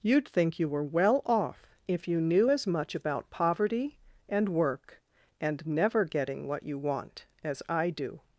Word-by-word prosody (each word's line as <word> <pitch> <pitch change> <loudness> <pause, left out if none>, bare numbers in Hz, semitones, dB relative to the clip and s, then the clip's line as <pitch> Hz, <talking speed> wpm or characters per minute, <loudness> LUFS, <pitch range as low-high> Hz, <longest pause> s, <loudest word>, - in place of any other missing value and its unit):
You'd 260 +6 +4
think 165 -2 +1
you 165 - +2
were 145 0 -2
well 185 - +4
off 230 -3 0 0.2
if 175 -2 -2
you 170 -1 +1
knew 180 +10 +5
as 280 -5 +3
much 165 -5 -1
about 145 -2 -3
poverty 210 - 0 0.3
and 205 +1 +1
work 160 -7 -1 0.4
and 150 +1 -3
never 210 +8 +3
getting 140 -5 -3
what 145 +1 -4
you 145 -2 -6
want, 140 -1 -5 0.2
as 145 -3 -4
I 165 +1 +1
do." 165 - -7
170 Hz, 170 wpm, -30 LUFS, 150-210 Hz, 0.4 s, knew